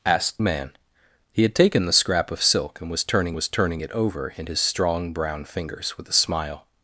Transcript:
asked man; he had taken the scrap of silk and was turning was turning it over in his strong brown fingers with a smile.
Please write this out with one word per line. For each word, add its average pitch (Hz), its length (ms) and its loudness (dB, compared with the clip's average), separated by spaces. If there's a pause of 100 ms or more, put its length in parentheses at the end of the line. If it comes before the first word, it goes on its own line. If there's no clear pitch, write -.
asked 85 360 0
man; 78 300 0 (600)
he 107 100 2
had 110 120 4
taken 175 320 4
the 85 60 0
scrap - 400 2
of 82 100 -6
silk - 380 2
and 82 100 -8
was 82 140 -2
turning 87 320 0
was 80 140 -4
turning 85 340 0
it 78 100 -8
over 101 460 -2
in 87 100 -8
his 82 140 -4
strong 87 520 0
brown 78 320 -4
fingers - 520 -8
with - 120 -16
a - 40 -2
smile. 76 540 0 (160)